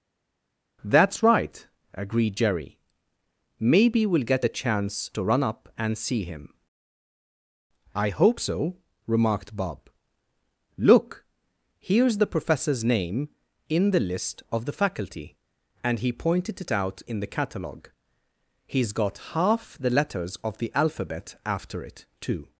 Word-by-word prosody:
"That's - - +5
right!" 230 -1 +3 0.3
agreed 100 +2 -1
Jerry. 95 - -1 0.8
"Maybe 220 - +5
we'll 165 -9 +2
get 130 0 +1
a 120 - +3
chance 105 -5 -2
to - - -4
run - - +3
up - - -5
and 110 0 -2
see 115 -4 -2
him." 75 -5 -12 1.4
"I 105 +1 0
hope 215 - +4
so," 175 +5 -2 0.3
remarked 110 -3 +1
Bob. 90 -8 -6 0.9
"Look! - - +5 0.5
Here's 225 +2 +3
the 210 - +4
professor's 155 - 0
name 115 +4 0 0.4
in 185 +6 +3
the 180 - +4
list 90 -1 -4
of 115 0 -2
the 145 - -4
faculty," 100 - -4 0.5
and 120 -2 0
he 125 0 0
pointed 175 +8 -2
it 180 - -7
out 95 -2 -2
in 110 -3 -4
the 100 - -6
catalogue. - - -6 0.8
"He's 125 -6 -1
got 105 -2 -2
half 210 +8 0
the 125 -1 0
letters 105 - -1
of 110 -3 -6
the 115 - -5
alphabet 155 +2 -2
after - - -5
it, - - -17
too." - - -5
120 Hz, 135 wpm, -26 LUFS, 100-165 Hz, 1.4 s, That's